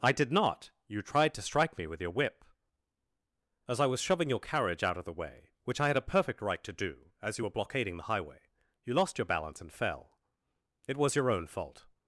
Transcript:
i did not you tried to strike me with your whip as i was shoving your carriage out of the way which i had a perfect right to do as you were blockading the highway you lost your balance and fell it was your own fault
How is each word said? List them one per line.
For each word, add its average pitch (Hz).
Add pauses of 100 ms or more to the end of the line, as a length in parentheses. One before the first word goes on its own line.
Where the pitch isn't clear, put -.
i 123
did 135
not 175 (160)
you 104
tried 151
to 107
strike -
me 85
with 80
your 87
whip 117 (1200)
as 120
i 143
was 127
shoving 170
your 117
carriage 104
out 90
of 87
the 85
way 80 (120)
which -
i 147
had 143
a 127
perfect -
right 95
to 101
do 78 (100)
as 104
you 120
were 104
blockading 101
the 82
highway 90 (420)
you 120
lost 185
your 117
balance 78
and 82
fell 85 (680)
it 139
was 143
your 131
own 90
fault - (220)